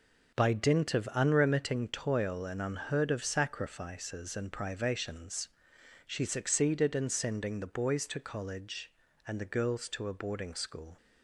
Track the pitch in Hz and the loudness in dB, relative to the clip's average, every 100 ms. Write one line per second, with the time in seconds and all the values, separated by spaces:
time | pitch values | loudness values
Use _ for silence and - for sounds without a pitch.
0 | _ _ _ - 117 110 143 156 156 123 | _ _ _ 4 4 6 6 4 4 2
1 | 104 123 139 151 143 139 - 123 117 - | 2 2 6 8 6 4 2 -2 -2 -4
2 | 143 131 98 90 92 92 98 98 - 147 | 0 2 2 -2 -4 -2 -2 -4 -2 0
3 | 151 135 - - 139 - 98 - 87 90 | 2 0 0 0 0 0 -6 -6 -10 -8
4 | - 87 87 104 98 - 98 95 120 120 | -10 -8 -8 -6 -6 -6 -6 -2 -2 -2
5 | - 82 87 - - _ _ - - - | -6 -8 -10 -8 -8 _ _ -20 -20 -20
6 | - - 131 131 - - 147 156 147 139 | -10 -4 -2 -2 -2 2 4 4 2 2
7 | 135 - 120 107 104 104 92 - 123 143 | 0 0 0 0 -2 -4 -4 0 2 0
8 | - - - 110 98 95 101 - - _ | -2 -8 -6 -6 -6 -6 -8 -10 -12 _
9 | _ _ - 107 98 120 117 120 - - | _ _ -8 -6 -2 0 2 0 -4 -4
10 | 104 95 101 101 90 82 - - 80 87 | -4 -4 -4 -4 -4 -6 -8 -10 -12 -16
11 | _ _ | _ _